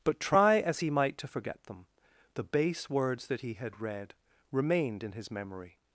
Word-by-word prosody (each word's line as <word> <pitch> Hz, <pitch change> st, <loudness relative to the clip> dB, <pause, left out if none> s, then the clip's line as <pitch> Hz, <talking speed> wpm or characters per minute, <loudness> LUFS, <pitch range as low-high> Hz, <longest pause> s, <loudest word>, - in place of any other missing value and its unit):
But 155 Hz, -, +1 dB
try 210 Hz, +2 st, +7 dB
as 170 Hz, -6 st, -1 dB
he 165 Hz, -3 st, -1 dB
might 140 Hz, -1 st, +2 dB
to -, -, -7 dB
forget -, -, -8 dB
them, 90 Hz, 0 st, -16 dB, 0.5 s
the -, -, -5 dB
base 155 Hz, +3 st, 0 dB
words 130 Hz, -3 st, -1 dB
that 130 Hz, -4 st, -3 dB
he 120 Hz, -3 st, -7 dB
had 110 Hz, -3 st, -10 dB
read 105 Hz, -3 st, -7 dB, 0.4 s
remained 135 Hz, -, +1 dB
in 110 Hz, -2 st, -7 dB
his 110 Hz, -2 st, -11 dB
memory. 95 Hz, -4 st, -10 dB
130 Hz, 190 wpm, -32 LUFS, 105-150 Hz, 0.5 s, try